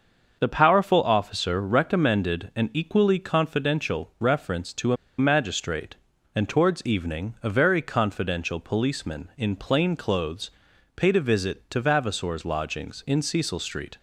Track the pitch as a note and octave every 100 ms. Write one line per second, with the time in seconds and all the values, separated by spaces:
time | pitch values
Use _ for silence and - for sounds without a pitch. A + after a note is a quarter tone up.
0 | _ _ _ _ B2 - D#3 G3 F#3+ F3+
1 | - G#2+ G2 G#2 - F2+ G2 A#2+ D#3+ F#3
2 | C#3 G#2 F2+ E2+ G2 - A2+ D3+ E3 G#3
3 | G#3 F#3+ - D#3+ D#3+ C#3+ C#3+ D#3 - D#2+
4 | D#2+ _ A#2 D3 - F2 F2+ - A#2+ B2
5 | _ - C#3 D3+ G#2 - - D#2 - -
6 | _ _ _ A2 G2+ D3 F3 E3+ - G2+
7 | E2 D#2+ G2+ A2+ A2+ G#2 E3+ F3+ - B2
8 | G#2+ - F#2 F2 D#2+ E2+ - G#2+ C3 C3+
9 | - D2+ F2+ - G#2+ F#2+ - C#3 F3+ E3+
10 | - F#2+ D#2 F2 - _ _ _ _ -
11 | F3+ F#3+ B2+ G#2+ F#2 - _ B2+ C3+ D3
12 | A#2 - F2 E2 E2+ D#2 D#2 D2+ D2 -
13 | - C#3+ D3 E3 D3+ E2+ - D2+ C#2+ -